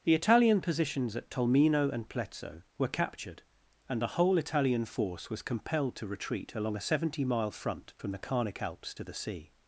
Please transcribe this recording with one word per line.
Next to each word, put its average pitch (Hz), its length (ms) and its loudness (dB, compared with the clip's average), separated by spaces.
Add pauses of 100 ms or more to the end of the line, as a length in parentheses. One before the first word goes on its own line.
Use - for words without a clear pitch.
The 160 120 6
Italian 220 460 6
positions 139 540 -2
at - 140 -6
Tolmino 143 600 4
and 120 180 -6
Plezzo 90 540 -8 (160)
were 131 80 2
captured - 560 -4 (440)
and 120 140 -2
the 117 140 -2
whole 180 240 4
Italian 135 460 2
force 95 440 -4
was 110 140 -6
compelled 131 540 -2
to 110 100 -8
retreat 101 480 -6
along 107 200 -2
a 101 60 -6
seventy 147 420 -2
mile 117 280 0
front - 460 -6
from 101 140 -4
the 98 80 -6
Carnic 117 440 -2
Alps 87 320 -8
to - 100 -10
the 90 120 -10
sea. 85 360 -8 (160)